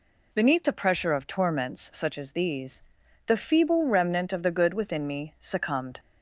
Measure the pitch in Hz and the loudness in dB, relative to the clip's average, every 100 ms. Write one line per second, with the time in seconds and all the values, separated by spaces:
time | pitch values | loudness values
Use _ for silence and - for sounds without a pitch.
0 | _ _ _ - 233 339 302 220 196 180 | _ _ _ 2 4 4 2 0 0 2
1 | 175 143 - - 180 151 127 - - - | 0 -2 -2 0 0 0 -2 0 0 0
2 | 156 151 135 170 180 139 131 - - _ | -2 -4 -6 -2 -2 -2 -4 -6 -6 _
3 | _ _ - 226 - 311 320 330 302 196 | _ _ -2 -2 2 2 4 2 2 2
4 | 175 175 180 180 175 170 175 185 208 156 | 2 0 -2 -2 -2 2 2 2 -4 -4
5 | 143 143 151 _ - - - 139 131 123 | -4 -6 -10 _ -2 -2 -2 -4 -4 -14
6 | _ _ | _ _